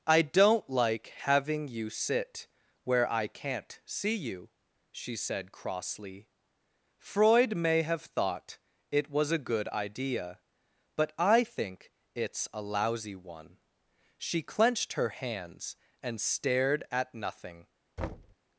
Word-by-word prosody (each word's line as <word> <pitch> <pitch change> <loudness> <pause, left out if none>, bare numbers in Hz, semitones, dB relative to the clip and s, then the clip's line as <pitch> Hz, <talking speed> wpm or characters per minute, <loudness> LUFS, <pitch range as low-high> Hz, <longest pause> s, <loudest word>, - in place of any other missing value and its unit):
"I 160 +1 +8
don't 200 +8 +6
LIKE 115 -4 +1
having 145 +2 +1
you 115 -4 -5
sit - - -2 0.4
where 125 -1 +3
I 110 -2 +1
can't 130 -1 -6
see 210 +2 -1
you," 115 - -6 0.4
she 120 - -7
said 95 -3 -3
crossly. 95 +2 -7 0.7
"Freud 220 +3 +5
may 165 -1 +3
have 165 0 -1
thought - - -3 0.3
it 145 0 +1
was 150 +1 +2
a 160 -6 0
good 110 -3 0
idea, 105 -2 -4 0.5
but 155 0 +1
I 215 +7 +7
think 110 - -7 0.2
it's - - -2
a 105 - -7
lousy 105 +1 -1
one." 85 -4 -15 0.6
She 165 - -1
clenched 225 +7 +2
her - - +1
hands 100 -10 -7 0.3
and 115 -3 -5
stared 130 +7 +2
at 130 +1 -1
nothing. 90 -6 -9
130 Hz, 125 wpm, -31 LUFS, 105-160 Hz, 0.7 s, I